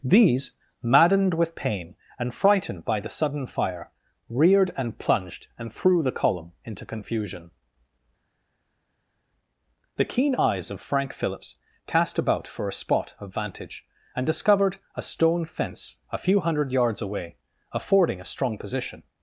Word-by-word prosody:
These, 140 - +5 0.2
maddened 175 +9 +5
with 165 0 0
pain 90 -4 -4 0.2
and 125 -1 -3
frightened 195 - +2
by 110 -2 0
the 105 +2 -7
sudden 145 +3 -1
fire, 90 -7 -4 0.4
reared 180 +9 +5
and 120 -4 -3
plunged 90 -3 -1
and 115 -2 -8
threw 185 -2 +3
the 130 -4 0
column 85 -6 -1
into 110 -4 -8
confusion. 105 -6 -6 2.5
The - - +3
keen 265 +1 +1
eyes 255 - +1
of - - -7
Frank 140 -1 -2
Phillips - - -4 0.3
cast - - +1
about - - +1
for - - -5
a - - -2
spot - - 0
of 100 -1 -11
vantage 105 -3 -7 0.3
and 125 - -1
discovered 195 +4 +3 0.2
a - - -4
stone 165 +1 +2
fence 155 - -4
a - - -3
few 195 +2 +3
hundred 150 -6 -1
yards 120 -4 +1
away, 95 -4 -5 0.4
affording 185 - +2
a 90 - -4
strong 120 -6 -1
position. - - -5
130 Hz, 145 wpm, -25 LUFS, 105-175 Hz, 2.5 s, These